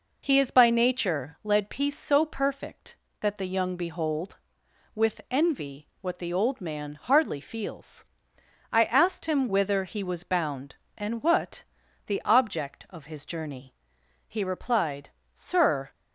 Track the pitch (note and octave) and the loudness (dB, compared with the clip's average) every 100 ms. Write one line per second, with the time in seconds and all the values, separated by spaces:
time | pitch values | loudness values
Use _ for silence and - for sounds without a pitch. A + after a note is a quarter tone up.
0 | _ _ - C4+ C4+ C4 A#3+ A#3 B3 B3+ | _ _ 2 2 4 6 6 4 2 0
1 | G3 D3+ C3+ - G#3 G#3 G#3 - C#4+ - | -2 -2 -4 -12 0 0 0 -4 -4 -4
2 | - D4 D#4+ - C#4 - G#2+ - - - | 0 2 2 0 -2 -2 -12 -12 -20 -20
3 | _ _ G#3 G3+ F#3+ F#3+ F#3 F3+ E3+ D#3+ | _ _ -4 -2 -4 0 -2 -2 -6 -2
4 | D#3 D#3 F#3+ - _ _ _ _ _ - | -2 -2 -4 -12 _ _ _ _ _ -2
5 | A3 - - C4+ E4+ C4+ C#3+ C#3 _ _ | -2 -2 -4 2 2 0 -6 -10 _ _
6 | F#3 F3 F3 F3 A3+ C4 E3+ D3+ D3 D3 | -6 -4 -2 0 0 -2 -6 -4 -6 -8
7 | - C#4+ B3+ C#3+ - A3+ F#3+ F#2+ - - | 2 2 4 -6 -6 -6 -6 -8 -16 -20
8 | - _ _ _ _ _ _ A3+ A3+ B3+ | -20 _ _ _ _ _ _ 0 2 4
9 | F4+ - - D4 B3+ G3 G3 G3 F#3 G#3+ | 2 0 -2 0 2 2 2 0 -2 -4
10 | F#3 F3 - F3+ D#3 C3+ C#3+ - _ - | -4 -4 -2 -2 0 -4 -10 -18 _ -8
11 | G#3 A#3 C#4 B3 F3 - - _ _ _ | -6 -2 2 2 0 -12 -16 _ _ _
12 | - G3+ - A#3 A3+ E3 C#3+ _ - E3+ | -4 -4 4 4 4 -4 -6 _ -14 -14
13 | D3+ D#3 - E3 D#3 C3 C3 _ _ _ | -10 -12 -6 -6 -4 -8 -12 _ _ _
14 | _ _ _ A3+ F#3+ F3+ - A#3 D#3+ C#3+ | _ _ _ -4 -2 -4 0 2 2 -4
15 | - _ _ - - F#4 A#3+ C#3 C3+ _ | -12 _ _ -20 -2 4 4 2 -4 _
16 | _ | _